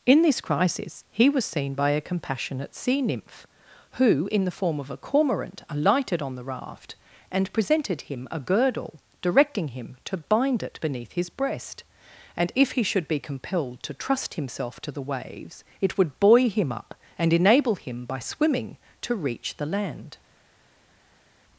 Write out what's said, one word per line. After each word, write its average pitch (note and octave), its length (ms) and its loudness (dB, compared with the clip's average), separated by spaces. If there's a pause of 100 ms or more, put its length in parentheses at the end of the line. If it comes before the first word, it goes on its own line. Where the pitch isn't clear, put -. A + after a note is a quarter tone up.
In D4 200 8
this D#4+ 180 4
crisis - 720 -2
he B3 180 6
was C#4 160 0
seen C#3 300 -4
by C#3+ 160 2
a D3 100 0
compassionate C#3 720 -6
sea C4+ 300 -2
nymph, C#3 420 -6 (480)
who F#3+ 380 4
in G3 140 2
the F3+ 120 -4
form D#3+ 220 0
of C#3 100 -8
a C#3 80 -6
cormorant B3+ 720 0
alighted E3+ 540 0
on C3+ 120 -6
the B2 80 -10
raft, B2+ 520 -12 (340)
and F#3+ 240 -2
presented A3+ 480 0
him C3 300 -8
a D#3+ 80 -4
girdle, G3 600 0 (220)
directing F#3+ 480 2
him B2 360 -10
to - 120 -4
bind A#3 460 0
it - 160 -10
beneath B2+ 340 -6
his F3 160 -2
breast, - 540 -6 (540)
and F3 180 0
if C4 180 4
he B3 100 0
should F3+ 260 -2
be D3+ 100 0
compelled C3+ 640 -6
to - 100 -8
trust - 420 -2
himself C3 440 -6
to - 140 -10
the C#3 100 -8
waves, - 640 -8 (160)
it F#3+ 180 0
would E3 220 0
buoy A#3+ 260 8
him F3+ 240 0
up - 240 -8 (240)
and E3 140 4
enable G#3+ 420 6
him B2 300 -8
by C3 160 -6
swimming F#3 560 -2 (240)
to A#3+ 160 -4
reach C#3 400 -4
the D3 100 -4
land. D#3 500 -6 (1400)